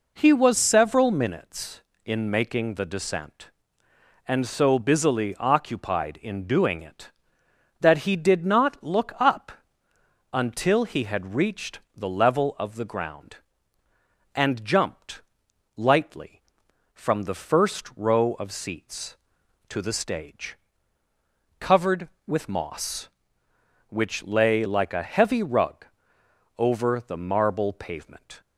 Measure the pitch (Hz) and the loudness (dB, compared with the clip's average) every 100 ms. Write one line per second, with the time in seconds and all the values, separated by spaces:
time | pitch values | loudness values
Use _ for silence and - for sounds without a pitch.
0 | _ - 302 277 254 226 - 214 226 262 | _ 4 6 8 6 4 4 4 6 4
1 | 262 170 110 80 - - - - _ _ | 2 2 -2 -4 -14 -14 -14 -16 _ _
2 | - 110 107 104 117 120 113 101 90 95 | -6 -4 0 0 0 -2 -4 -6 -6 -6
3 | - 90 73 _ - _ _ _ _ _ | -6 -6 -8 _ -20 _ _ _ _ _
4 | _ _ - 131 123 - 139 131 113 151 | _ _ -4 -2 -2 2 4 4 2 2
5 | 156 117 104 95 123 151 - 110 - 87 | 2 0 -2 -4 0 0 0 -10 -4 -4
6 | 76 76 110 98 92 143 156 82 80 - | -4 -10 -10 -8 -2 0 0 -4 -12 -20
7 | - _ _ _ _ _ _ _ 160 160 | -20 _ _ _ _ _ _ _ 4 4
8 | 196 190 170 185 180 214 277 - 147 196 | 0 0 2 2 2 2 2 -4 -4 -4
9 | 233 - 262 - - - _ _ _ _ | -4 2 2 2 -10 -20 _ _ _ _
10 | _ _ _ 131 123 - 180 214 233 151 | _ _ _ -2 -2 -2 2 2 0 -4
11 | 107 104 92 110 123 - - - _ - | -2 -4 -4 -2 -2 -4 -14 -16 _ -8
12 | 98 92 117 131 139 - 104 110 110 101 | -6 4 4 4 -2 -2 -8 -6 -8 -6
13 | 80 76 - - _ _ _ _ _ _ | -8 -10 -20 -20 _ _ _ _ _ _
14 | _ _ _ - 139 120 107 190 113 - | _ _ _ -2 0 -2 2 2 2 -6
15 | - - _ _ _ _ _ - 117 147 | -20 -20 _ _ _ _ _ -2 4 4
16 | 151 - - _ _ _ _ _ _ _ | 2 -16 -18 _ _ _ _ _ _ _
17 | - 104 98 92 - 160 202 - - - | -2 0 -2 -8 0 2 2 -2 -14 -6
18 | 107 113 120 - 101 - - 87 _ - | 2 2 2 -2 -10 -10 -10 -12 _ -14
19 | - _ _ _ _ _ _ 110 101 113 | -14 _ _ _ _ _ _ -6 -4 -6
20 | - 85 73 _ - - _ _ _ _ | -6 -8 -8 _ -16 -16 _ _ _ _
21 | _ _ _ _ _ _ - 185 190 185 | _ _ _ _ _ _ 2 4 4 -4
22 | 180 _ - 156 - 95 76 - - - | -8 _ -6 -4 -2 -6 -6 -10 -10 -10
23 | - _ _ _ _ _ _ _ _ 107 | -12 _ _ _ _ _ _ _ _ -4
24 | 110 - - 107 113 110 107 101 95 90 | -4 -4 -2 2 4 2 0 -2 -2 -4
25 | 85 - 220 247 180 120 78 - - _ | -4 0 2 2 0 0 0 -4 -20 _
26 | _ _ _ _ _ - 120 117 120 120 | _ _ _ _ _ -2 0 0 0 -2
27 | - 85 90 101 107 101 101 - - 76 | -6 -10 -2 2 2 0 -4 -4 -12 -12
28 | - - _ - _ | -12 -20 _ -20 _